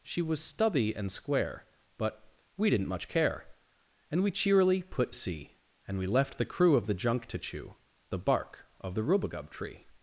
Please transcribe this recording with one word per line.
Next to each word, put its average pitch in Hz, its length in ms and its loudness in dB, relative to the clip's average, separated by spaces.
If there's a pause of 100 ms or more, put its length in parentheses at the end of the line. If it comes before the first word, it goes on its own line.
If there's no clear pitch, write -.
She - 180 -4
was 160 220 -2
stubby 165 520 0
and 98 160 -4
square, - 560 -2 (300)
but - 300 -4 (300)
we 208 120 2
didn't 113 180 2
much 90 200 -4
care, 143 400 0 (600)
And 180 140 0
we 202 80 2
cheerily 190 500 4
put - 320 -2
sea; - 420 -6 (320)
And 98 100 -4
we 95 100 0
left 127 300 0
the 123 80 0
crew 175 300 4
of 107 120 2
the 107 80 2
junk 117 320 0
to - 120 -6
chew 76 360 -10 (360)
The 95 80 -2
bark - 480 -2 (140)
of 92 140 -6
the 110 80 0
rubagub 87 460 -2
tree. - 380 -12 (160)